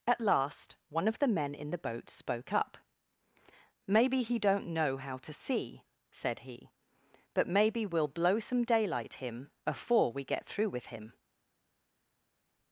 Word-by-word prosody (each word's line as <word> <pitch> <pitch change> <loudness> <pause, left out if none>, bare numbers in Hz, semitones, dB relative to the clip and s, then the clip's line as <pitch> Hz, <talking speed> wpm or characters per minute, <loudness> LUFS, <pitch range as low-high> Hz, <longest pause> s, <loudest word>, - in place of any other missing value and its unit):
At 245 - +4
last 145 -11 +1
one 165 +6 0
of 220 - +1
the 285 - +4
men 150 - +1
in 150 0 -8
the 175 - -2
boat 120 -8 -6
spoke 120 +1 -4
up. - - +1 1.1
"Maybe 250 +6 +4
he 240 0 -1
don't 200 -4 +2
know 155 -5 +1
how 135 -1 -6
to 130 +4 -9
see," 245 - -2 0.3
said - - -3
he, - - -13 0.6
"but - - +2
maybe 215 +4 +3
we'll 165 -5 +1
blow 175 +8 +2
some 245 +2 +1
daylight 215 - +1
him 125 +1 -8
afore 235 - +3
we 140 +2 -5
get - - -3
through 215 +1 0
with 125 -8 -6
him." 110 -1 -11
170 Hz, 155 wpm, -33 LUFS, 135-220 Hz, 1.1 s, At